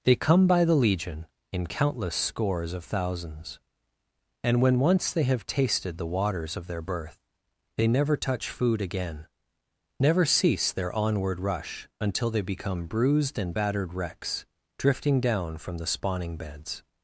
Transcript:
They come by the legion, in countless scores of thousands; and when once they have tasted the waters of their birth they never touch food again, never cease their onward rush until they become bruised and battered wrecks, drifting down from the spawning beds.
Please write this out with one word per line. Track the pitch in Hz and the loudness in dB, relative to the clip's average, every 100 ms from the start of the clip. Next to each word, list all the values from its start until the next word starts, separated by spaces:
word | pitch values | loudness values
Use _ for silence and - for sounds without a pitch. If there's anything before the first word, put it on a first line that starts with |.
They | - | 4
come | 123 - 180 185 | 2 6 6 6
by | 175 | 6
the | 170 | 4
legion, | 156 117 92 90 78 80 _ _ | 4 4 2 -2 -8 -12 _ _
in | 92 | -4
countless | 87 - 143 135 95 | -4 0 0 0 -4
scores | - - - 104 87 82 | -4 -6 -2 -2 -2 -4
of | 90 | -6
thousands; | - 101 90 90 85 78 - - _ _ _ _ _ _ _ _ | -4 -2 -2 -4 -6 -10 -12 -16 _ _ _ _ _ _ _ _
and | 123 120 | 0 4
when | 127 123 | 4 4
once | 147 190 - | 4 2 2
they | 170 | 0
have | 131 127 | 0 0
tasted | - - 131 - 92 85 | -2 -2 0 0 -4 -4
the | 82 | -4
waters | 90 104 92 80 95 | 0 0 -2 -6 -8
of | 87 | -6
their | 85 | -8
birth | 82 85 80 - _ _ _ _ _ - | -4 -6 -6 -14 _ _ _ _ _ 0
they | 113 | 2
never | 127 147 147 | 2 2 0
touch | - 127 - | 0 -4 -6
food | - 123 110 | 0 0 2
again, | 95 95 87 78 78 _ _ _ _ _ _ _ | -2 -2 -4 -6 -12 _ _ _ _ _ _ _
never | 135 170 | 2 4
cease | 170 - 170 - - | 2 4 2 2 -2
their | - 90 | -2 -2
onward | 110 107 107 95 90 | 0 2 2 0 0
rush | 95 82 - - - _ | -2 -2 -6 -14 -16 _
until | 107 - 117 | -2 0 0
they | 110 | 0
become | 95 92 101 90 | -2 -4 -2 -4
bruised | 82 110 131 147 143 - | -2 0 2 2 0 -2
and | 98 | -2
battered | 107 104 101 90 | 0 0 0 -2
wrecks, | 90 87 - - - - _ _ - | -4 -6 -6 -8 -8 -10 _ _ -2
drifting | 139 135 147 135 | 0 2 0 2
down | 120 107 82 82 | 2 0 -2 -6
from | - 85 | -6 -6
the | 82 | -4
spawning | - 98 92 85 | -2 -2 -2 -4
beds. | 82 78 76 - - _ _ | -6 -8 -10 -12 -12 _ _